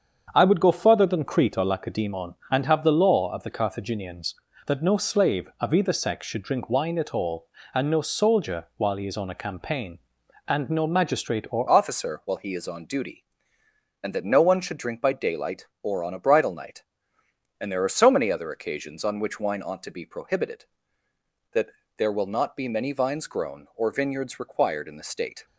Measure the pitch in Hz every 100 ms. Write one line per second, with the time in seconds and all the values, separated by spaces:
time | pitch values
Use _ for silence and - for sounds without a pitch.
0 | _ _ - 143 185 180 180 - 220 220
1 | 190 180 147 - 120 - 95 95 - 101
2 | 104 95 87 - - 135 135 151 151 156
3 | 190 117 90 101 110 - 110 - 104 110
4 | 92 87 85 - _ _ - 139 165 202
5 | - 202 180 95 - _ 113 165 190 -
6 | - 87 - 113 - 131 - 127 160 170
7 | 151 117 87 82 _ - - 127 143 160
8 | 143 - 214 220 95 85 - _ 104 98
9 | 98 104 95 90 104 92 - 147 95 -
10 | _ _ _ _ - 143 123 160 156 175
11 | 175 123 - 110 - 113 127 170 - -
12 | 87 76 - 92 101 90 90 85 82 139
13 | 90 - _ _ _ _ _ _ _ _
14 | 101 95 90 135 165 185 180 151 120 117
15 | 135 135 92 80 73 95 - _ 107 95
16 | 87 92 127 151 123 82 67 - _ _
17 | _ _ _ _ _ _ 101 92 95 -
18 | 247 220 110 82 80 73 - 76 76 80
19 | 107 104 107 - 104 101 92 92 - 87
20 | 80 85 73 185 143 - _ _ _ _
21 | _ _ _ _ _ 113 - _ _ _
22 | 107 104 98 110 143 - 131 110 131 135
23 | 131 151 - 101 78 71 71 - 113 135
24 | 139 135 131 - 123 - 120 76 73 76
25 | - - 67 - -